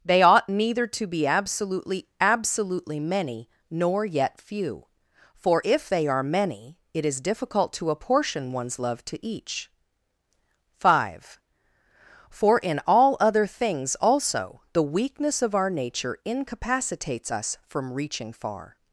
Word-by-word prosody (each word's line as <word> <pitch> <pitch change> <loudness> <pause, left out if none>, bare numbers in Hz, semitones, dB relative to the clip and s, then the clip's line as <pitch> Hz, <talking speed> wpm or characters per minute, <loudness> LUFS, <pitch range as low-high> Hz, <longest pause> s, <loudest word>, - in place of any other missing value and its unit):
They 180 +1 +5
ought 175 +2 +9
neither 230 +5 0
to 220 0 -4
be 165 -5 -1
absolutely 190 +1 -1
absolutely 195 -7 +1
many 150 - -4 0.2
nor 175 +5 0
yet 145 -10 -1
few. 210 -2 -7 0.5
For 170 -3 +2
if 300 0 +1
they 165 -6 +1
are 135 -1 +1
many, 155 - -3
it 160 -1 -2
is 140 -3 -1
difficult 210 - -1
to 165 -3 -3
apportion 155 - 0
one's 125 0 -5
love 120 -1 -4
to - - -9
each. 225 -1 -7 1.0
Five - - +2 0.9
For 215 +2 +4
in 160 -8 -2
all 265 +4 +7
other 215 0 +5
things 185 - -2
also 265 +7 +1
the 165 - +4
weakness 260 - -1
of 230 -4 0
our 190 -1 +2
nature 125 -6 -4
incapacitates 235 - -3
us 105 - -3
from 130 -4 -6
reaching 135 -5 -6
far. 105 -4 -11
180 Hz, 135 wpm, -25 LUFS, 145-215 Hz, 1.0 s, ought